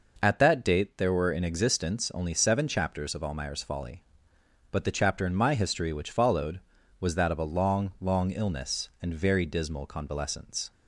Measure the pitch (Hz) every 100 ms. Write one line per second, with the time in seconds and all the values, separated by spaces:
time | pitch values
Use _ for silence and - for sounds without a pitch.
0 | _ - 104 - 147 143 113 90 101 -
1 | 92 92 90 80 87 82 120 - 82 113
2 | - - 87 82 107 113 151 - 80 -
3 | 73 76 76 76 73 71 - 71 64 -
4 | _ - _ _ _ _ _ 98 - -
5 | 101 - 92 92 123 139 95 - 82 76
6 | - - 123 85 73 90 - _ _ -
7 | 92 82 85 78 80 87 95 98 98 -
8 | 92 92 92 - 107 71 67 - - _
9 | 87 80 95 95 80 85 78 76 71 76
10 | 76 73 73 - - - - _